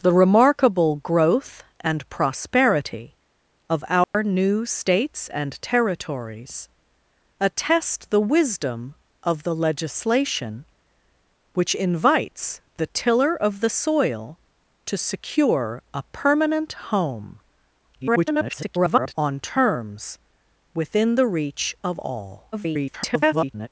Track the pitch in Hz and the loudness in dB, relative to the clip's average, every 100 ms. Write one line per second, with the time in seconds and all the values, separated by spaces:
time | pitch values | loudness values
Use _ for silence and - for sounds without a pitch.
0 | 185 175 185 214 262 294 254 185 160 151 | 6 6 8 8 6 6 2 4 2 0
1 | - 170 160 247 - - - _ 160 156 | 0 4 4 2 -2 -20 -20 _ -4 -4
2 | - - 143 - - 247 262 160 - 110 | -6 -2 -2 -2 -2 2 4 2 -2 -12
3 | 120 _ _ _ _ _ _ 160 - 180 | -14 _ _ _ _ _ _ -4 0 2
4 | 180 208 214 185 190 208 233 - - 185 | 2 0 0 2 2 0 -4 -4 0 2
5 | 285 - - - 143 - - 247 226 175 | 0 -8 -10 -6 -6 -8 -2 0 0 -2
6 | - 135 113 110 131 - - _ _ _ | -6 -8 -8 -12 -14 -16 -16 _ _ _
7 | _ _ _ _ 196 - - 330 - - | _ _ _ _ -2 -2 2 2 2 -10
8 | - 208 208 320 285 196 139 117 123 - | 0 0 2 2 2 -2 -4 -4 -10 -14
9 | _ _ 175 156 170 165 160 151 160 - | _ _ -2 -2 -2 0 0 -2 -6 -6
10 | 226 247 277 - 113 107 - _ _ _ | 0 0 0 -4 -6 -10 -14 _ _ _
11 | _ _ _ _ _ 180 175 - 185 170 | _ _ _ _ _ -4 -2 0 0 4
12 | 226 302 117 - - - _ - 156 - | 4 4 -2 -10 -12 -12 _ -6 -4 -2
13 | 240 233 285 339 208 202 220 - - 311 | 2 2 2 0 -2 0 -2 -2 0 2
14 | 185 110 113 165 _ _ _ _ - 190 | 0 -2 -10 -16 _ _ _ _ -8 -6
15 | - - - - 285 151 113 120 _ 143 | -4 -8 -4 2 2 2 -2 -6 _ -10
16 | - - 285 294 311 311 311 - - 208 | -10 0 2 2 2 0 -4 -10 -2 -2
17 | 160 113 98 - _ _ _ _ _ _ | 0 -4 -12 -18 _ _ _ _ _ _
18 | 131 - - 302 - - - 175 175 220 | 0 2 2 0 -4 -6 -6 0 2 2
19 | - - 151 139 - - 254 143 107 104 | 0 -2 -2 -2 -4 0 2 0 -6 -10
20 | - - _ _ _ _ _ 165 160 208 | -14 -16 _ _ _ _ _ -6 -2 0
21 | 226 233 254 170 147 - - - 180 170 | 2 2 2 0 -4 -6 -8 -6 -6 -6
22 | 139 123 98 98 _ 214 170 151 139 - | -6 -8 -10 -16 _ -6 -4 -2 -4 -6
23 | - - 208 160 143 107 110 | -4 0 2 2 -2 -4 -10